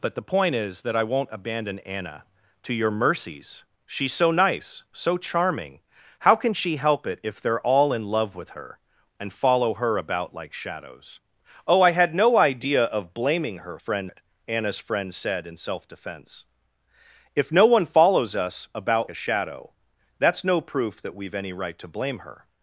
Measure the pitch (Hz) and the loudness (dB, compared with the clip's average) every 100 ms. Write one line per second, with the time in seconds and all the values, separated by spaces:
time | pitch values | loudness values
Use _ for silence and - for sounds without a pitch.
0 | 196 - - 190 185 123 104 92 120 113 | -4 -6 -2 0 0 0 -4 -6 -2 0
1 | 113 135 139 107 104 113 104 95 - 98 | 0 -2 -4 -8 -8 -6 -6 -8 -8 -8
2 | 87 76 _ _ _ _ - 117 110 107 | -8 -14 _ _ _ _ -6 -2 0 2
3 | 131 170 - 71 - - _ _ _ - | 0 0 -8 -14 -18 -20 _ _ _ -6
4 | 135 - 170 165 190 90 - - _ - | -4 2 2 4 2 0 -8 -16 _ -6
5 | 175 180 - 175 185 139 73 67 _ _ | -2 -2 -2 -2 0 -2 -8 -16 _ _
6 | - _ 180 226 240 202 180 151 147 147 | -20 _ 6 6 4 0 -2 0 2 0
7 | 101 92 107 - 120 113 120 135 147 120 | -2 -6 -6 -4 -2 0 2 4 4 0
8 | 104 107 107 90 82 78 64 - _ _ | 0 0 -2 -6 -14 -14 -16 -18 _ _
9 | _ _ 101 - 135 127 117 98 117 104 | _ _ -12 0 2 4 2 0 -2 -2
10 | 78 90 87 82 78 - 95 80 69 64 | -2 -4 -4 -10 -12 -12 -10 -10 -14 -20
11 | - - _ _ _ - - 190 180 170 | -20 -20 _ _ _ -10 2 6 6 6
12 | 175 165 226 233 156 127 135 139 120 107 | 2 4 4 6 4 2 0 2 2 0
13 | 87 - 127 170 139 90 87 80 - 101 | -6 -4 0 0 -2 -8 -12 -10 -4 -4
14 | 95 - _ _ - 113 107 95 - 104 | -4 -12 _ _ -6 -2 -2 -4 -4 -4
15 | 95 - 110 95 85 82 - 92 _ 80 | -4 -6 -4 -4 -6 -10 -6 -8 _ -16
16 | 98 80 - - _ _ _ _ _ _ | -14 -14 -16 -20 _ _ _ _ _ _
17 | _ _ _ - 135 170 220 233 165 160 | _ _ _ -2 2 6 8 6 4 6
18 | 175 175 113 101 90 - - 113 98 113 | 6 4 0 -2 -4 -6 -10 -6 0 0
19 | 110 - - 107 90 69 60 _ _ _ | 0 -6 -2 -2 -2 -8 -16 _ _ _
20 | _ _ 143 - 185 175 - 139 113 - | _ _ 2 2 0 0 0 -2 -2 -4
21 | 98 101 98 98 98 92 90 82 87 90 | -12 -8 -6 -6 -6 -6 -8 -8 -12 -6
22 | 135 113 76 57 _ _ | -6 -6 -12 -18 _ _